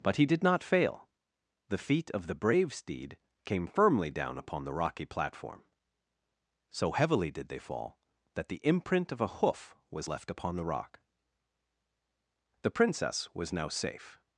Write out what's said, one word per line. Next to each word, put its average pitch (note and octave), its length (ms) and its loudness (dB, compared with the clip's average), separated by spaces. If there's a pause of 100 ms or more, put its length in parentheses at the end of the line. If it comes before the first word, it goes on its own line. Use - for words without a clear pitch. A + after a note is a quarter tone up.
"But G2 120 2
he D3 100 8
did E3 180 2
not F3+ 200 4
fail. - 440 2 (600)
The G2 80 0
feet D#3+ 340 0
of F2+ 160 -4
the - 80 -4
brave C#3+ 380 2
steed C#2 440 -10 (280)
came F2+ 220 0
firmly D3 440 4
down C2 260 -4
upon C#2 280 -8
the C#2 80 -4
rocky D#2+ 320 -2
platform. - 580 -6 (1040)
So - 220 0
heavily A#2+ 400 2
did C2+ 180 -10
they C2+ 100 -8
fall A1+ 380 -10 (360)
that - 140 -6
the F2 140 -8
imprint F3+ 500 0
of A#2+ 100 -4
a - 200 -2
hoof - 340 0 (140)
was D#2+ 200 -8
left - 240 -6
upon F2+ 240 -4
the E2+ 100 -4
rock. C#2+ 360 -4 (1600)
"The G#2+ 80 0
princess - 640 0
was E2+ 180 -4
now D#2+ 160 -2
safe. - 500 -8 (180)